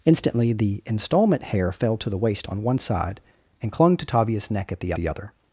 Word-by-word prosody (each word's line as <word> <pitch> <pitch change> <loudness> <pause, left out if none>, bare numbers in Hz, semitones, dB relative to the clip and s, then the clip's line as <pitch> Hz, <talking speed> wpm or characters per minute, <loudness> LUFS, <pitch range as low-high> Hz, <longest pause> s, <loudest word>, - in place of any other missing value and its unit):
Instantly 120 -7 +4
the 105 -2 -1
"installment" 165 - +2
hair 95 -3 -1
fell 110 +4 -1
to 110 +2 -4
the 95 - -3
waist 105 0 -1
on 95 +2 -6
one 125 +3 +1
side, - - -1 0.4
and 110 - -5
clung 170 +8 +5
to 160 - -7
Tavia's 115 -3 0
neck 100 -3 -4
at 90 - -7
the 90 -1 -4
the 85 -1 -3
other. - - -9
110 Hz, 215 wpm, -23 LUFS, 100-120 Hz, 0.4 s, clung